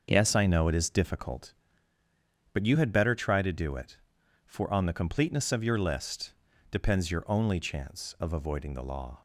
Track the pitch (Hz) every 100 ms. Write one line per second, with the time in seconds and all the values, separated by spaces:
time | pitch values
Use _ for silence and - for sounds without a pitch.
0 | - 98 107 110 101 85 80 82 82 -
1 | 87 - - 64 - _ _ _ _ _
2 | _ _ _ _ _ 101 107 147 143 104
3 | 110 117 - 98 95 82 80 65 - -
4 | _ _ _ _ _ - 101 98 90 -
5 | 87 - 156 147 - 120 113 113 92 67
6 | - - - _ _ _ _ 101 - 95
7 | 82 85 - 107 110 90 - 73 67 -
8 | - - 85 80 73 73 73 65 65 67
9 | 64 -